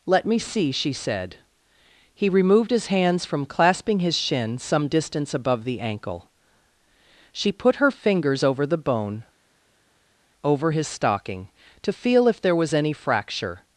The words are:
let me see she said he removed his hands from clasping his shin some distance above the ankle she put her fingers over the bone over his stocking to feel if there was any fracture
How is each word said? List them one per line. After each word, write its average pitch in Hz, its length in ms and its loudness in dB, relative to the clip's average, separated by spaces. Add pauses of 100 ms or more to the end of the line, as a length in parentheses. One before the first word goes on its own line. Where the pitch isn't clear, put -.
let 180 180 2
me 226 140 2
see 165 320 -2
she 135 220 -2
said 95 440 -6 (760)
he 202 160 0
removed 190 420 4
his 233 160 0
hands 180 360 2
from 143 220 -4
clasping 185 540 2
his 175 160 0
shin 120 420 -2
some 147 300 0
distance 151 460 -2
above 123 300 -2
the 123 160 -6
ankle 104 500 -8 (1000)
she - 200 -4
put 247 260 0
her 277 140 4
fingers 147 520 0
over 135 220 2
the 156 120 -2
bone 113 460 -4 (1200)
over 147 300 0
his 151 160 -2
stocking 98 640 -4 (340)
to 202 100 -2
feel 247 340 2
if 220 140 0
there 180 140 2
was 165 180 0
any 151 200 2
fracture 104 680 -4 (140)